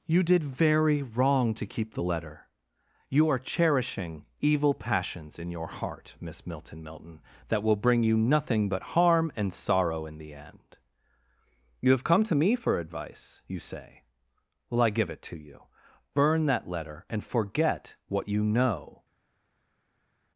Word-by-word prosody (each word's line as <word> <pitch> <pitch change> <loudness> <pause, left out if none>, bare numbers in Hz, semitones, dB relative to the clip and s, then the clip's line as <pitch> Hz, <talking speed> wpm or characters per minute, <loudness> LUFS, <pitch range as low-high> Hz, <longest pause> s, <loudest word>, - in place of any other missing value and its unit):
"You 175 +3 +3
did 180 -1 +4
very 155 +1 +3
wrong 130 -1 +2
to 110 - -5
keep 110 +1 -5
the - - -3
letter. 80 -3 -5 0.6
You 155 +3 +4
are 130 -4 +2
cherishing 125 - 0
evil 150 -1 +3
passions 90 - -4
in 85 +1 -7
your 80 -1 -6
heart, - - -8
Miss - - -8
Milton 80 - -9
Milton, 80 0 -14 0.3
that 110 -2 +1
will 110 0 +3
bring 120 +3 +3
you 110 0 +3
nothing 115 -3 +2
but 95 -1 -5
harm 165 -2 +4
and 100 -4 -2
sorrow 85 -5 +1
in 75 0 -11
the 75 -1 -13
end. 75 0 -19 1.0
You 130 - +5
have 130 -1 +2
come 170 +5 +5
to 195 -7 -1
me 175 +11 +4
for 240 - 0
advice, 80 -1 -10
you - - -6
say. - - -11 0.7
Well, 120 0 +1
I 115 - +5
give 110 -3 0
it - - -10
to 85 - -8
you. 75 -3 -18 0.5
Burn 155 +3 +3
that 135 -5 0
letter 80 -4 -7
and 110 -2 -4
forget 120 +8 -1
what - - -3
you 105 +1 0
know." 110 - 0
110 Hz, 160 wpm, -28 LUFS, -, 1.0 s, You